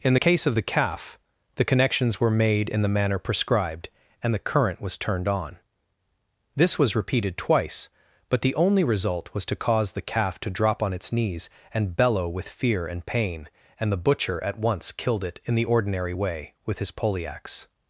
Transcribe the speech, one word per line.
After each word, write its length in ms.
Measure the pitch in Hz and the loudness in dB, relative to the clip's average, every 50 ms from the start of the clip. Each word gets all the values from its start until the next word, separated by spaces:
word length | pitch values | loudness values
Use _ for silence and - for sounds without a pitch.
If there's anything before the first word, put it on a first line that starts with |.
| - | 4
In 120 | 131 | 4
the 120 | 127 127 - | 4 4 6
case 220 | 175 175 165 - | 4 4 4 2
of 80 | 147 117 | 2 2
the 100 | 110 101 | 0 -2
calf 540 | - - 156 135 95 82 - - - - _ _ _ _ _ _ _ _ | 0 0 0 0 0 -2 -8 -12 -16 -18 _ _ _ _ _ _ _ _
the 100 | - - | -2 0
connections 560 | - 135 127 131 131 - - 127 120 110 - | 2 4 4 4 2 2 0 0 0 2 2
were 240 | 120 113 110 110 113 | 2 2 4 4 4
made 240 | 110 107 104 107 104 | 4 2 2 0 0
in 140 | - 107 104 | 0 0 2
the 120 | 101 101 | 2 2
manner 220 | 101 101 98 98 | 2 2 0 -2
prescribed, 720 | 92 - - 107 - - - 127 107 92 82 80 85 - - _ _ _ _ _ _ - | -2 -2 -2 -2 -2 2 2 2 2 2 -2 -6 -10 -12 -16 _ _ _ _ _ _ -2
and 120 | 120 113 | -2 -2
the 100 | 98 _ | -2 _
current 340 | - - 147 127 98 85 - | 0 0 2 2 2 0 -4
was 160 | - 95 - | -6 -6 -6
turned 320 | - - - 98 90 90 | -4 -2 -2 -2 0 0
on. 300 | 101 101 95 82 71 78 - _ _ _ _ _ _ _ _ _ _ _ _ _ _ _ _ _ _ _ | -2 -2 -2 -4 -8 -12 -18 _ _ _ _ _ _ _ _ _ _ _ _ _ _ _ _ _ _ _
This 220 | 139 165 180 - | 2 2 2 4
was 180 | - 147 110 - | 2 2 2 2
repeated 400 | 110 95 - 131 120 98 98 90 | 0 0 0 -2 0 0 -2 -4
twice, 540 | - - - 160 131 87 78 - - - - _ _ _ _ _ _ _ _ | -4 0 2 2 2 2 0 -4 -6 -6 -8 _ _ _ _ _ _ _ _
but 140 | 131 120 - | -2 0 2
the 100 | 131 131 | 0 2
only 300 | 156 170 196 202 196 175 | 2 2 4 4 4 4
result 480 | 123 110 98 92 101 90 87 - - - | 2 2 2 0 0 -2 -2 -6 -6 -4
was 100 | 104 - | -4 -2
to 80 | - - | -2 -4
cause 380 | - - - 113 110 107 101 - | -2 0 2 2 2 2 0 -2
the 100 | - - | -6 -8
calf 360 | - - 113 107 95 - - | -2 0 0 0 0 -2 -4
to 100 | - 101 | -8 -6
drop 320 | 92 - 107 110 104 - 110 | -2 2 2 2 2 0 -2
on 100 | 98 95 | -2 -2
its 180 | 90 - - | -4 -4 -2
knees 380 | 117 117 117 101 87 85 - - _ - - - - | -2 0 0 -2 -2 -4 -4 -6 _ -20 -20 -6 -2
and 240 | 113 107 92 85 | -2 -2 0 2
bellow 320 | - 123 127 113 95 87 87 | 2 2 2 2 0 -2 -2
with 180 | 85 92 - | -4 -6 -8
fear 380 | - - - - 123 110 92 85 | -8 -6 -2 0 0 0 0 -2
and 220 | 82 87 87 - | -4 -6 -8 -8
pain, 420 | - - 120 110 95 85 80 73 - _ _ _ _ _ _ | -4 -2 -2 -2 -2 -4 -8 -12 -16 _ _ _ _ _ _
and 120 | 113 107 | -2 -2
the 140 | 98 90 87 | 0 2 2
butcher 380 | 139 143 - - - 90 82 - | 0 2 2 -2 -4 -4 -4 -4
at 160 | 101 101 113 | -6 -4 -2
once 320 | 107 117 107 87 - - | -2 -2 0 0 -2 -4
killed 340 | - - - 127 117 101 92 | -4 -2 -2 -2 -2 -2 -4
it 140 | 87 - - _ | -6 -8 -8 _
in 100 | - 120 | -2 0
the 100 | 117 117 | 0 2
ordinary 480 | - 117 117 104 101 98 92 90 87 | 2 2 0 2 0 -2 -2 -4 -4
way 400 | 90 90 101 92 85 78 73 - _ _ _ | -2 -2 -2 -2 -4 -6 -10 -14 _ _ _
with 140 | - 104 - | -6 -4 -4
his 120 | 104 - | -4 -6
poleaxe. 760 | - - - 110 98 90 85 76 76 - _ - - - - _ _ _ _ | -4 -2 -2 -2 -2 -2 -4 -6 -10 -10 _ -8 -8 -8 -10 _ _ _ _